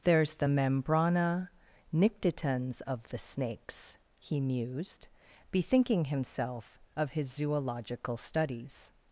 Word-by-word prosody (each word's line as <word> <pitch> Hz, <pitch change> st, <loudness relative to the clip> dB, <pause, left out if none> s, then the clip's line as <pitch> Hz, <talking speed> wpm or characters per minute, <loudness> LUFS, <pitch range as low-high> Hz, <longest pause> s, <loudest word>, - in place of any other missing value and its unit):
There's 160 Hz, -3 st, +6 dB
the 145 Hz, -, +1 dB
membrana 160 Hz, +6 st, +3 dB, 0.4 s
nictitans 160 Hz, -, +2 dB
of 125 Hz, -4 st, -5 dB
the -, -, -6 dB
snakes," -, -, -5 dB, 0.2 s
he 150 Hz, -, -2 dB
mused, 130 Hz, +6 st, -3 dB, 0.4 s
bethinking 210 Hz, -, +4 dB
himself 125 Hz, -4 st, -4 dB, 0.2 s
of 155 Hz, -3 st, 0 dB
his 145 Hz, -5 st, -3 dB
zoological 125 Hz, -5 st, -2 dB
studies. 130 Hz, -1 st, -3 dB
145 Hz, 100 wpm, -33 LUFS, 130-165 Hz, 0.4 s, There's